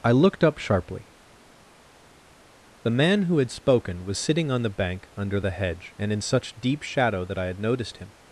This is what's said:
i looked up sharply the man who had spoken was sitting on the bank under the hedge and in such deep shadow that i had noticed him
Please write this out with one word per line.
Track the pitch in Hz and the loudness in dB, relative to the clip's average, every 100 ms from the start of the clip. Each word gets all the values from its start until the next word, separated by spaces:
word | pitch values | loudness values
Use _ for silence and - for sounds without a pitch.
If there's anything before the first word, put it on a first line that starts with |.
i | 117 | 6
looked | 120 190 - | 6 6 4
up | 160 - | 2 2
sharply | - 98 - 98 - - - - - - - - - - - - - - - - - - | 0 0 0 -12 -14 -20 -20 -20 -20 -20 -20 -20 -20 -20 -20 -20 -20 -20 -20 -20 -20 -6
the | 113 | -2
man | 120 160 208 | 2 4 2
who | 180 165 | 2 2
had | 127 | 0
spoken | - - 123 - 90 | 0 2 2 2 -8
was | 92 98 | -6 -4
sitting | - 165 156 | 0 0 0
on | 127 | 0
the | 117 | -2
bank | 101 92 92 - - | -2 -4 -4 -10 -8
under | 101 98 | -2 -2
the | 95 | -2
hedge | 87 92 85 - - | -2 -4 -4 -12 -6
and | 104 | -4
in | 104 | -2
such | - 127 - - | 0 -2 -2 -6
deep | 123 147 | -4 -2
shadow | - 143 120 95 90 | -4 0 0 0 -4
that | 95 | -4
i | 90 | -4
had | 92 | -4
noticed | 110 123 117 - | -2 -2 -4 -10
him | 92 - - | -18 -20 -20